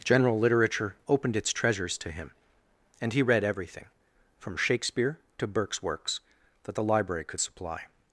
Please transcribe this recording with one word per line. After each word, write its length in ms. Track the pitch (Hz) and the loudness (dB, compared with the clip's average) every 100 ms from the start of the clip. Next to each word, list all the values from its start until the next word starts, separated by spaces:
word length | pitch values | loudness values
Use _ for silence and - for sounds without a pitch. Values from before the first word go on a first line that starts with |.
General 360 | - 127 127 110 | 4 4 4 4
literature 560 | 117 117 110 - 104 - - | 4 4 4 0 -6 -8 0
opened 280 | 143 127 | 0 2
its 180 | 107 - | -2 -2
treasures 440 | - 117 98 90 - | 0 0 0 -4 -6
to 120 | - | -8
him, 200 | 80 73 _ _ _ _ _ _ _ | -10 -12 _ _ _ _ _ _ _
and 140 | 117 | -2
he 80 | 123 | 2
read 220 | 123 117 | 4 4
everything, 420 | 101 98 87 - - _ _ _ _ _ | 4 -2 -8 -14 -20 _ _ _ _ _
from 180 | - 92 | -10 -4
Shakespeare 640 | - 120 - - 123 156 _ - | 0 0 0 0 -2 -2 _ -8
to 100 | 107 | -2
Burke's 360 | 98 98 - | -2 -2 -4
Works, 380 | 92 76 - - _ _ _ _ | -4 -4 -6 -8 _ _ _ _
that 120 | - | -8
the 80 | 104 | -2
library 400 | 107 107 95 82 | 2 2 2 -4
could 180 | 76 90 | -6 -6
supply. 460 | - - 87 82 - _ _ | -6 -6 -8 -8 -12 _ _